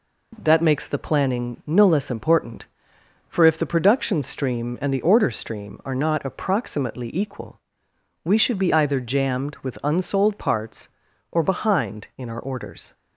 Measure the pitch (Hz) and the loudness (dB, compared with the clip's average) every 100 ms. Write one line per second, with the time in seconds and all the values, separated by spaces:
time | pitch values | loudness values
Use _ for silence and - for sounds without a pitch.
0 | _ _ _ - 151 160 165 147 - 143 | _ _ _ -4 2 4 4 2 -2 -6
1 | - 147 135 123 120 - - 170 202 156 | 0 0 2 0 -4 -8 0 4 6 4
2 | - 117 - 165 120 113 - _ _ _ | 0 -4 2 0 0 -12 -16 _ _ _
3 | _ _ _ - 160 - 156 170 175 262 | _ _ _ 4 4 4 -2 4 4 4
4 | - 170 135 - 135 120 120 123 135 135 | 0 -2 -2 -4 -2 -2 -4 -4 -2 0
5 | - 226 170 - - 107 104 - - 131 | 4 4 2 -2 -8 -8 -8 -10 -4 -2
6 | 156 151 135 - - 202 - 151 127 - | 0 0 -4 -6 -2 -2 0 -2 -2 -4
7 | 120 170 208 - 101 - _ _ _ _ | -4 -4 -4 -6 -12 -14 _ _ _ _
8 | _ _ 160 214 - 196 185 156 143 135 | _ _ 0 2 2 0 2 2 2 -2
9 | 117 139 135 127 143 - 135 - 147 165 | 0 0 0 -2 -4 -6 -8 -4 -2 -2
10 | 185 196 208 202 147 113 110 - - _ | 0 2 2 0 -2 -2 -4 -14 -20 _
11 | _ _ _ 170 147 175 220 175 107 107 | _ _ _ 0 0 0 2 2 0 -6
12 | - - 123 113 135 127 113 - - _ | -12 -10 -8 -6 -6 -6 -8 -12 -18 _
13 | _ | _